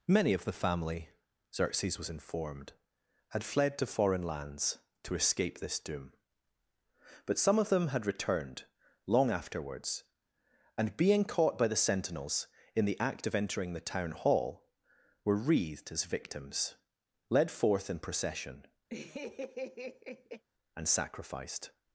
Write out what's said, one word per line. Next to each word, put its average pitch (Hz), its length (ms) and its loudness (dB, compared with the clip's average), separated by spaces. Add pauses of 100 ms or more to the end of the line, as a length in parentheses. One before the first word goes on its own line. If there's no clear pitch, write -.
Many 180 260 6
of 92 120 -2
the 98 80 -2
family, 82 560 -2 (440)
Xerxes - 460 0
was 82 100 -8
informed, 76 640 -8 (560)
had 104 140 -2
fled 143 340 2
to 135 80 0
foreign 95 380 2
lands 73 560 -4 (240)
to - 100 -4
escape - 460 0
this - 200 -6
doom; 69 340 -8 (1120)
but - 100 0
some 208 220 4
of 208 100 0
them 175 200 4
had 123 180 0
returned 80 560 -2 (420)
long 123 240 4
afterwards, 78 760 -6 (680)
and 110 220 -2
being 202 260 6
caught 170 320 2
by 117 120 4
the 107 80 0
sentinels 87 720 0 (280)
in 107 100 4
the 101 140 0
act - 280 -2
of 107 80 0
entering 101 380 -2
the 82 140 -6
town 90 240 -2
hall 78 560 0 (560)
were 104 120 4
wreathed 104 560 0
as 82 140 -2
victims, - 720 -6 (520)
led 151 220 4
forth 101 360 2
in 85 120 -4
procession, 78 680 -6 (2000)
and 78 120 -4
sacrificed. - 840 -4 (240)